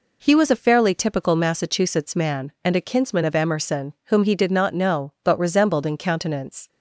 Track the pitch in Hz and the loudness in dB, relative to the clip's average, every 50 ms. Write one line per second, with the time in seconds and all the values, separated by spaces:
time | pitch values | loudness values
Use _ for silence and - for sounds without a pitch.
0 | _ _ _ _ - - 285 311 311 - 233 - _ 240 233 240 226 202 180 - | _ _ _ _ 2 4 4 4 4 4 2 2 _ 4 4 4 4 2 0 0
1 | - 220 - 185 - 180 165 165 165 165 165 - 175 160 - - 185 175 - 165 | -2 -2 -2 0 0 2 0 2 2 -2 -2 -4 -6 -6 -2 -2 -2 0 0 -4
2 | 147 - - 175 160 156 143 135 131 143 _ _ _ 180 175 180 - - - 254 | -4 -4 -4 -4 -2 -2 -4 -6 -8 -10 _ _ _ -2 -2 -2 -2 -2 -2 -2
3 | 262 - - 180 156 160 156 156 156 165 156 156 - - 160 143 135 143 - _ | -2 0 -2 -2 -2 0 0 0 0 0 -2 -4 -4 -4 -4 -6 -6 -8 -12 _
4 | _ _ 220 208 202 208 208 175 196 175 190 185 190 - - 175 185 190 175 147 | _ _ 2 2 2 2 2 0 0 0 2 0 0 0 -2 -2 0 0 0 -2
5 | 139 143 _ _ _ 180 170 - 175 175 165 202 208 214 170 147 131 135 151 147 | -4 -8 _ _ _ 0 0 0 0 0 2 2 2 2 0 -2 -2 -4 -6 -4
6 | - 185 165 160 - 160 151 139 135 - - - - _ _ _ | -4 -4 -4 -4 -4 -6 -6 -6 -8 -12 -16 -20 -20 _ _ _